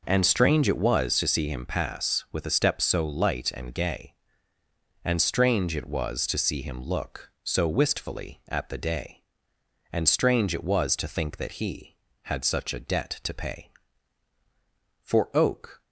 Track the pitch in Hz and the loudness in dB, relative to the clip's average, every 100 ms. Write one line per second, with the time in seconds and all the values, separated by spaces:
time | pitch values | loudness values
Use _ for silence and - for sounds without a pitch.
0 | - 95 90 - 123 156 117 69 107 95 | 2 4 4 6 6 6 4 4 4 2
1 | 62 - 80 - 76 67 60 90 76 - | 2 0 0 0 -2 -4 -4 -2 -2 -4
2 | - - - 80 - - 95 - - 87 | -2 -4 -4 -6 -2 2 2 2 0 0
3 | 78 76 101 65 - - 62 - 87 - | 0 2 0 0 -4 -6 -6 -2 -2 -4
4 | - _ _ _ _ _ _ _ _ _ | -10 _ _ _ _ _ _ _ _ _
5 | 85 85 - - 127 113 87 78 - 71 | -2 0 2 4 4 4 2 -2 -2 -2
6 | 57 62 - - - 71 69 65 69 87 | -2 -2 -2 -2 -2 -2 -4 -6 -2 -2
7 | - - - _ - - 82 90 143 - | -4 -12 -20 _ -4 0 2 4 2 0
8 | - 53 50 - - 73 - 67 80 80 | -4 -8 -10 -14 -6 -6 -4 -4 -2 -2
9 | - - _ _ _ _ _ _ _ 85 | -6 -18 _ _ _ _ _ _ _ -4
10 | 80 - 127 123 101 80 87 98 69 - | -4 0 2 2 0 -2 0 0 0 -2
11 | 78 - 76 - 60 - 104 71 - _ | -4 -4 -4 -6 -10 -6 -6 -6 -14 _
12 | _ _ - 67 - 73 - 62 - 87 | _ _ -8 -4 -2 -2 -4 -8 -2 -2
13 | - - - - 76 - - - _ _ | -2 -8 -8 -6 -6 -6 -14 -20 _ _
14 | _ _ _ _ _ _ _ _ _ _ | _ _ _ _ _ _ _ _ _ _
15 | - 113 - 147 151 - - - _ | 2 2 4 4 4 2 -14 -20 _